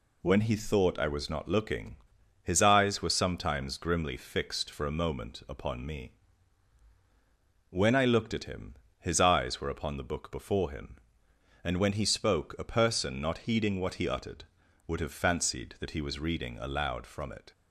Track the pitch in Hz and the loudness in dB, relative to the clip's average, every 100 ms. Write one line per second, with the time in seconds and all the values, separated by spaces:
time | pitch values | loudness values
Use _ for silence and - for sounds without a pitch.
0 | _ _ 170 104 110 107 - 104 90 - | _ _ 4 4 4 0 2 4 4 2
1 | 76 73 71 76 - 101 110 58 53 - | -2 -2 -4 -6 0 0 0 -6 -6 -16
2 | _ _ _ _ - 87 104 101 101 101 | _ _ _ _ -2 4 6 6 4 0
3 | 85 - 92 87 82 73 69 - 82 85 | -2 0 0 0 -2 -4 -6 -6 0 0
4 | 76 64 - 95 - - - - 73 78 | 0 -6 -4 -4 -2 -6 -8 -4 -4 0
5 | 85 67 57 - - 69 73 62 67 73 | 0 -2 -8 -14 -14 -6 -6 -6 -8 -8
6 | 62 _ _ _ _ _ _ _ _ _ | -12 _ _ _ _ _ _ _ _ _
7 | _ _ _ _ _ _ _ 90 107 135 | _ _ _ _ _ _ _ 2 4 6
8 | 127 117 113 - - - 50 - _ _ | 6 4 2 -6 -6 -12 -12 -18 _ _
9 | 90 82 90 82 62 - 69 67 78 69 | -2 4 6 6 2 -4 -6 -4 -6 -6
10 | 62 71 - 71 - 101 80 62 - - | -6 -8 -8 -12 -2 0 0 -4 -14 -20
11 | _ _ _ _ _ _ 87 90 101 101 | _ _ _ _ _ _ -2 2 2 2
12 | 98 - 110 85 67 - 78 117 113 113 | 0 0 2 0 -2 -10 -2 2 2 2
13 | 69 65 76 - - 113 104 95 90 - | -4 -4 -4 -4 0 0 2 0 -4 -2
14 | 82 64 - - - _ _ _ - 80 | -2 -2 -6 -14 -18 _ _ _ -6 -4
15 | 80 - 92 85 - 64 58 - - 80 | -4 0 0 2 -2 -4 -12 -10 -6 -4
16 | 71 71 80 82 62 58 65 69 71 62 | -4 -4 -2 -2 -4 -8 -4 -2 -2 -4
17 | 58 - 69 52 - _ _ | -10 -10 -10 -10 -18 _ _